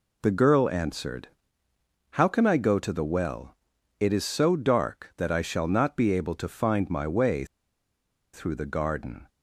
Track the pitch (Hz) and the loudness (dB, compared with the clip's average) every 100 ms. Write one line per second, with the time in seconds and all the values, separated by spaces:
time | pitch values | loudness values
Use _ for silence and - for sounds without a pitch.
0 | _ _ 110 95 131 147 127 87 80 - | _ _ 0 4 6 6 4 0 -4 -6
1 | 67 62 - _ _ _ _ _ _ _ | -8 -10 -14 _ _ _ _ _ _ _
2 | _ - 180 - 226 160 107 101 - 82 | _ 0 0 2 2 4 2 2 0 -4
3 | 76 90 85 58 65 _ _ _ _ _ | -2 -2 -2 -6 -14 _ _ _ _ _
4 | 101 101 - - 156 175 127 120 65 - | 2 2 -2 0 0 2 2 2 0 -8
5 | - - 85 85 85 95 82 104 143 - | -20 -6 -2 -2 -2 -2 0 0 0 0
6 | 110 92 82 80 87 - 113 107 92 80 | 0 0 -2 -6 -8 -2 0 0 0 -2
7 | 76 92 127 73 69 _ _ _ _ _ | -2 0 0 0 -6 _ _ _ _ _
8 | _ _ _ - 87 76 71 80 78 76 | _ _ _ -8 -6 -4 -4 -2 -2 -4
9 | 64 57 64 _ | -8 -14 -18 _